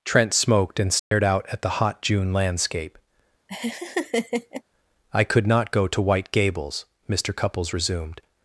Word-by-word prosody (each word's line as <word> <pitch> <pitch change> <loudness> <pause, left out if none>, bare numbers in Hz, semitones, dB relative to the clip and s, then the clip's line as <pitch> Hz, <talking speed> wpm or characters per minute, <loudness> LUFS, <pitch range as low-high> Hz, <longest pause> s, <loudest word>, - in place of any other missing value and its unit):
Trent 115 -5 +4
smoked 105 -8 +4
and 95 -4 +1
stared 105 +1 +2
out 95 -1 +2
at - - -7
the - - -2
hot - - 0
June 95 -3 +1
landscape. 90 -4 -1 2.2
"I - - +5
could 115 -4 +2
not 115 -1 +3
go 100 -3 +2
to 105 - -1
White 95 -1 +1
Gables," 95 -9 -1 0.2
Mister - - -1
Cupples 90 -1 -3
resumed. 85 -2 -3
95 Hz, 140 wpm, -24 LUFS, 90-105 Hz, 2.2 s, I